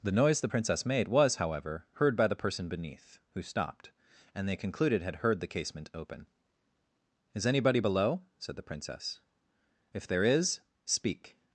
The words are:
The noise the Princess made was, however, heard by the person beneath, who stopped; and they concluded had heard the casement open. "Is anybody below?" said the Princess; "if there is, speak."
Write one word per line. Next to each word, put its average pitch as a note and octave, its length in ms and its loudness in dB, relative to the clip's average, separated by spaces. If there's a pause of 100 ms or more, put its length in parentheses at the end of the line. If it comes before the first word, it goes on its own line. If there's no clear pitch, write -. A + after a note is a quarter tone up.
The G2+ 80 0
noise C#3+ 300 4
the A#2 80 -2
Princess A2 380 0
made B2 240 0
was, C3 280 4
however, D#2+ 480 -4 (100)
heard C#3+ 200 2
by G#2+ 140 4
the G2 80 0
person F#2 320 -4
beneath, E2 500 -10 (140)
who F#2 100 -6
stopped; - 480 -6 (420)
and G2 140 -6
they F#2+ 80 -2
concluded G#2+ 480 0
had F2 140 -6
heard G#2+ 240 0
the - 120 -8
casement D#2 400 -8
open. - 340 -12 (1080)
"Is G2 100 -4
anybody B2 360 4
below?" G#2+ 420 2 (180)
said - 180 -12
the - 120 -14
Princess; - 540 -12 (720)
"if F#2 120 -10
there F#2 180 2
is, D3+ 360 2 (240)
speak." - 540 -4 (160)